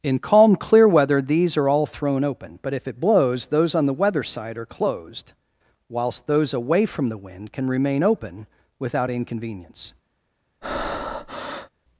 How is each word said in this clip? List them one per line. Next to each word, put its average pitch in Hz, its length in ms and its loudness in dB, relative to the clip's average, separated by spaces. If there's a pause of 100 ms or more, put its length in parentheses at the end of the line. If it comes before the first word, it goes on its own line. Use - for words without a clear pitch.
In 131 140 0
calm, 214 380 6
clear 220 320 6
weather 143 340 4
these 156 360 0
are 139 120 2
all 147 160 2
thrown 143 380 -2
open; 87 400 -8
but 139 100 -6
if 131 140 -8
it 120 120 -12
blows, 135 480 2
those 156 280 2
on 156 100 2
the 139 80 0
weather 170 300 -2
side 113 340 -8
are 117 80 -10
closed, 107 680 -6 (560)
whilst 120 360 -4
those 147 280 0
away 147 340 0
from 135 220 -2
the 110 80 -8
wind 95 360 -16
can 131 140 -4
remain 139 340 0
open 107 460 -2 (320)
without 127 320 -2
inconvenience. 113 840 -8 (2000)